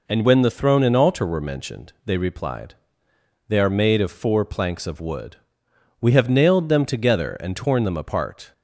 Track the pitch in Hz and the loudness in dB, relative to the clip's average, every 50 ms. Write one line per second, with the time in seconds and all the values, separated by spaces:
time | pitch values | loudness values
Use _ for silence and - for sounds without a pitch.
0 | _ - 101 113 110 127 127 131 127 117 - - - 139 139 139 135 123 120 127 | _ -2 -2 2 4 4 4 6 4 2 0 0 0 2 4 4 4 4 4 4
1 | 139 180 185 - 101 85 82 78 73 71 69 67 65 - - 50 60 - _ _ | 4 2 2 -2 -4 -4 -4 -4 -6 -6 -8 -10 -12 -14 -14 -16 -18 -20 _ _
2 | _ - 95 90 90 90 87 - - 71 62 55 57 - - _ _ _ _ _ | _ -4 -4 -2 -2 -4 -4 -6 -8 -8 -8 -10 -12 -16 -20 _ _ _ _ _
3 | _ _ _ _ _ _ _ _ _ _ 107 101 98 98 98 101 107 110 110 104 | _ _ _ _ _ _ _ _ _ _ 0 2 2 2 2 2 2 2 2 2
4 | 101 87 - - - 117 107 107 104 - - - 95 90 87 - - 90 78 78 | 0 -2 -4 -6 -2 0 0 0 0 -2 -4 -4 -4 -4 -4 -6 -8 -12 -10 -8
5 | 82 80 78 65 53 - - _ _ _ _ _ _ _ _ _ _ _ _ _ | -8 -8 -8 -8 -10 -14 -18 _ _ _ _ _ _ _ _ _ _ _ _ _
6 | - 120 120 139 117 120 127 135 147 175 190 185 165 151 156 147 143 - 135 117 | 2 4 4 4 4 4 2 4 4 4 4 2 0 0 0 0 0 -2 -4 -2
7 | 110 123 113 90 76 60 50 - - 92 90 - - 143 135 123 113 98 87 78 | 0 0 0 0 -2 -6 -8 -8 -8 -8 -8 -4 -2 -2 0 0 0 -2 -4 -6
8 | 73 - - 90 71 53 - - - - _ _ | -8 -4 -4 -4 -4 -6 -10 -18 -20 -20 _ _